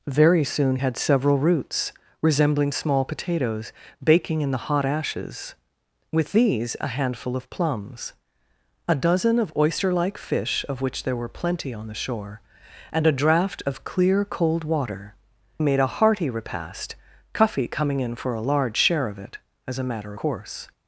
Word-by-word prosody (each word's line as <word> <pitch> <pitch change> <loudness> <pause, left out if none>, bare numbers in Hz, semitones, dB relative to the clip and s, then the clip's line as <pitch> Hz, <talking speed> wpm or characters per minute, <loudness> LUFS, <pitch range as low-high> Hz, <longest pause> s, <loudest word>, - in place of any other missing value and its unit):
Very 155 +4 +6
soon 135 -2 +1
had 130 -2 -1
several 140 0 +3
roots, 160 -1 +1 0.3
resembling 145 -2 +3
small 140 -3 +1
potatoes, 130 -8 -3 0.3
baking 160 -1 +4
in 140 -2 -1
the 130 -3 -3
hot 145 -2 +1
ashes. 150 +2 -4 0.6
With 160 +1 0
these, 130 - +3
a - - -2
handful 125 0 -3
of 130 - -7
plums, 140 - -4 0.7
a - - +5
dozen 185 - +3
of 225 - 0
oyster 165 +5 +2
like 180 +2 0
fish, - - -1
of 135 -2 -5
which 130 -1 -3
there 130 -2 -1
were 120 0 -5
plenty 175 -5 -3
on 110 0 -9
the 105 - -10
shore, 105 -3 -6 0.5
and 160 0 +2
a 160 - +7
draught 160 +7 +2
of 135 -1 -4
clear 190 +2 +2
cold 165 -4 0
water, 110 -10 -3 0.5
made 140 -3 +3
a 135 - +5
hearty 210 -1 +3
repast, 115 -2 -7 0.4
Cuffy 215 - +3
coming 140 -2 -1
in 120 -2 -3
for 120 0 -4
a 110 - -5
large 135 -2 0
share 150 -9 +4
of 100 -1 -10
it, 100 - -12 0.3
as 130 0 -5
a 130 - -2
matter 105 -4 -6
course. - - -5
140 Hz, 165 wpm, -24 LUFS, 125-160 Hz, 0.7 s, a